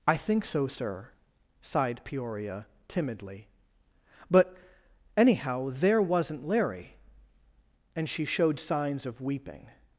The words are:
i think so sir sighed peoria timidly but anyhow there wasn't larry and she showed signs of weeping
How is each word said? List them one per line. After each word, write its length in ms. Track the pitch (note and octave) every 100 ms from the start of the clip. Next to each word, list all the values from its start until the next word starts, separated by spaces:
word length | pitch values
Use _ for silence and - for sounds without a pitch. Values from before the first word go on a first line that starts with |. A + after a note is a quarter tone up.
| -
i 100 | D#3+
think 280 | - A3
so 220 | - D3+ C3+
sir 440 | - A#2 F#2+ G#2 _ _ _ _ _
sighed 400 | - D#3 B2+ A#2+
peoria 640 | - C#3 A#2+ G#2+ G#2 F#2+ G#2+ _ -
timidly 600 | F#3 C#3+ G#2+ G2 G2 - _ _ _ _ _ _ - -
but 260 | F#3 - - - - _ _ _ -
anyhow 520 | B3+ D#3+ C#3 B2+ C3+
there 300 | C3 F#3 A3
wasn't 460 | F#3 F3 D#3+ D3+ D3
larry 480 | A3+ D3+ F#2 F2+ - - - - _ _ _ _ _ _ -
and 120 | D#3
she 180 | - D3+
showed 340 | - E3 D3
signs 460 | - D3+ C#3+ C#3 C3
of 160 | A#2
weeping 460 | C3 C#3 - D2 - - _